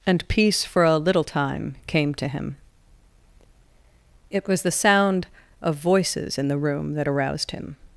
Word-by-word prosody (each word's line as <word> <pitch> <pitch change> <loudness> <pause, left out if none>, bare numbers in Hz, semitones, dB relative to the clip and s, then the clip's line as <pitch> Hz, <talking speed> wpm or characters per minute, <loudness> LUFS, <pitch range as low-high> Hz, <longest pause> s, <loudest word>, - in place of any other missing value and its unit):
And 180 -4 +1
peace 215 -3 +3
for 180 - +2
a 160 -1 +5
little 170 +1 +2
time 140 -2 -4
came 145 -2 0
to 135 0 -5
him. 140 0 -8 1.8
It 195 0 -3
was 190 -2 +1
the 180 -2 -1
sound 200 -2 +4 0.3
of 165 -2 -2
voices 175 -1 0
in 140 +1 -1
the 145 - -1
room 145 0 -3
that 145 -1 -3
aroused 140 -1 -2
him. - - -12
160 Hz, 160 wpm, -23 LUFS, 145-185 Hz, 1.8 s, a